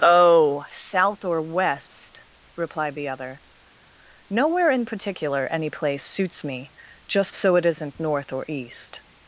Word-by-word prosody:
"Oh, 170 -5 +7
south 200 +2 0
or 170 -4 -1
west," 160 -4 -3 0.3
replied 155 -3 -4
the 145 -1 -7
other. 130 0 -9 0.9
"Nowhere 310 - +3
in 250 -2 +1
particular 185 - -4
any 160 0 -3
place 140 -4 -2
suits 185 +8 +1
me 135 0 -8 0.3
just 195 -1 +2
so 185 -2 +4
it 175 - +1
isn't 155 -3 -1
north 150 -4 -3
or 130 - -6
east." 130 -6 -2
160 Hz, 135 wpm, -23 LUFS, 140-185 Hz, 0.9 s, Oh